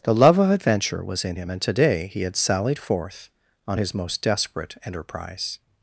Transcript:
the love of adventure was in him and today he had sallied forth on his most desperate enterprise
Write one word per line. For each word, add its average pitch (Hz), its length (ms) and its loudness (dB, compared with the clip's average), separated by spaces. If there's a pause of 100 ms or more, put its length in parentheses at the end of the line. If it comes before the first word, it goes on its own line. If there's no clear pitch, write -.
the 113 120 2
love 151 240 8
of 196 100 4
adventure 107 540 0
was 95 200 -6
in 90 120 -4
him 87 180 -6
and 92 120 -6
today 104 480 2
he 98 140 -6
had 92 140 -4
sallied 107 420 0
forth - 520 -6 (360)
on 98 120 -2
his 95 180 -2
most 90 280 -6
desperate - 600 -2
enterprise 87 760 -10 (220)